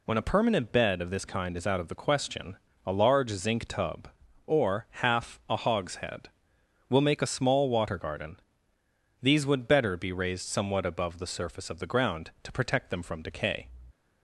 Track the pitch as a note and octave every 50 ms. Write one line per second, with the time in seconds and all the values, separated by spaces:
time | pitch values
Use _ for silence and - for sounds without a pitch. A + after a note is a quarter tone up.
0 | _ - A2+ A2 G#2+ - - G3 A3+ A#3+ G#3+ E3 A#2+ - - A#2+ A#2 G#2 F#2 F2+
1 | - F2+ F#2+ F#2+ - - - A#2 G#2+ G#2+ F2 F#2+ F#2 G#2 G2 F2+ E2+ D#2 F#2 -
2 | - - D3 C#3 - - - - - - - - _ _ _ _ _ F#2+ F#2+ G2
3 | G#2 B2 C3+ C#3 C3 A2+ G#2 F#2 F2+ A2 A#2 A#2 - - - - F#2 D#2 - -
4 | - - - _ - - - - _ - D#3+ D#3 B2 F#2+ F#2+ G#2+ - _ - -
5 | - A#2+ A#2 A#2 - - - - _ - A2 G#2+ - C3 A2+ G#2 F#2 F2 - -
6 | - E2+ - - - - _ _ _ _ _ _ _ _ _ _ _ _ B2 C3+
7 | C#3+ D3 D3 - C3 - - - C3 B2+ C3+ C#3 C#3+ C3 A#2+ A2+ G#2+ - G#2 F2
8 | - D#2 D2+ C#2+ D2+ D2+ D#2 - _ _ _ _ _ _ _ _ _ _ _ _
9 | _ _ _ _ - C3 D3 D#3 C#3 C3+ C#3+ C3 A#2+ - D3+ C#3+ A#2+ G2+ F#2 E2+
10 | - F#2 F2+ F2+ F#2 F2+ F#2 F2+ - - - A#2+ G2+ G2 G2 F#2+ F#2 F2+ E2 F2+
11 | F2 F2 E2 E2+ F2+ - - - F2+ E2+ - - - - - E2+ F#2 F2 - B2
12 | C3 G#2+ E2+ D#2+ D#2+ - - _ _ - - - B2+ - - B2+ - - G2 F2+
13 | E2+ - E2+ D#2+ D#2+ F#2+ - - - G2+ - A1 - - - - - - _ _
14 | _ _ _ _